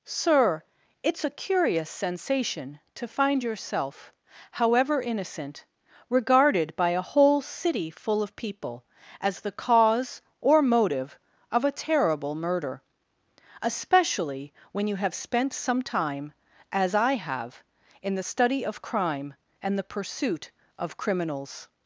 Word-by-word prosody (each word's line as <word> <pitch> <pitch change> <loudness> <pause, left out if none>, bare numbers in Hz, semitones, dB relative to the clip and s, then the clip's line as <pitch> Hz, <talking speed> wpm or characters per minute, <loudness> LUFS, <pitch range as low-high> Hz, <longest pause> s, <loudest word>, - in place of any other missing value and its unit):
Sir, 250 - +3 0.4
it's 325 +2 0
a 295 - +1
curious 290 - 0
sensation 180 - -3 0.2
to 240 - -7
find 275 +2 +2
yourself, 200 - -5 0.4
however 255 +5 +3
innocent, 185 - -6 0.4
regarded 255 - +5
by 175 0 +2
a 180 +1 0
whole 285 +7 +5
city 290 - -3
full 215 +5 -2
of 205 0 -6
people 200 - -8 0.4
as 195 -1 -2
the 205 - -4
cause 230 +3 +3 0.2
or 305 +2 +6
motive 205 - +2 0.3
of 240 +3 +2
a 285 - +3
terrible 160 - +1
murder, 175 +3 -3 0.8
especially 165 - +1 0.2
when 205 +1 -1
you 205 - -1
have 195 -3 -1
spent 255 +2 -1
some 250 0 0
time, 150 - -3 0.4
as 195 +1 +1
I 245 +6 +4
have, 130 - -6 0.4
in 195 0 -2
the 190 - -3
study 245 +6 +1
of 210 - -6
crime 150 -10 -2 0.3
and 195 0 -1
the 195 - -6
pursuit 265 - -4 0.3
of - - -6
criminals. 150 -9 -4
205 Hz, 130 wpm, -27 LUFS, 165-260 Hz, 0.8 s, or